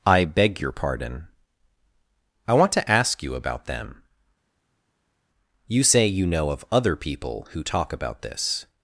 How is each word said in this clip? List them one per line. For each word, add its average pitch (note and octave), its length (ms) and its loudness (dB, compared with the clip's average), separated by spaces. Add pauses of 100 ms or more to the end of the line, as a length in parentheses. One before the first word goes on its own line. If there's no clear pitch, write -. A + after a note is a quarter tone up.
"I F#2 200 6
beg F#2+ 340 0
your C2+ 120 -6
pardon." B1+ 560 -8 (1200)
"I A2+ 80 4
want F3+ 160 6
to - 200 -2
ask A#2 300 2
you C3+ 140 -6
about B2 320 -8
them. - 340 -10 (1700)
You A#2+ 160 2
say A#2 240 6
you F#2+ 180 0
know D#2+ 260 0
of C#2+ 200 -6
other A2 240 2
people B1+ 560 -10
who D#2 140 -8
talk - 260 -2
about - 300 -8
this." - 440 -8 (180)